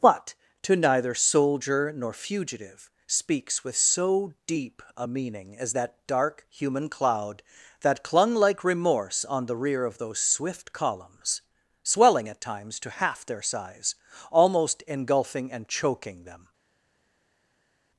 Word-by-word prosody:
But - - +6 0.3
to 190 - +4
neither 130 -8 +3
soldier 145 +1 +3
nor 120 -4 -5
fugitive 120 - -8 0.2
speaks - - 0
with - - -7
so 190 0 +4
deep 155 -7 -5 0.2
a 120 0 -6
meaning 115 -6 -8
as 125 -3 -3
that 120 -2 -3
dark 145 +3 -1
human 140 +1 -4
cloud 105 -8 -2 0.4
that 140 -2 +1
clung 185 +8 +4
like 200 -3 +3
remorse 175 - +1
on 130 -3 -4
the 120 - -3
rear 130 +1 -1
of 115 - -6
those 110 -2 -6
swift - - +1
columns, - - -3 0.4
swelling 215 - +6
at 105 - -16
times 105 +2 -8
to - - -9
half - - -2
their - - -8
size, - - -3 0.4
almost 165 -1 +4
engulfing 135 -2 -2
and 115 -4 -11
choking 105 -11 -3
them. 90 0 -21
135 Hz, 135 wpm, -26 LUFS, 115-160 Hz, 0.4 s, But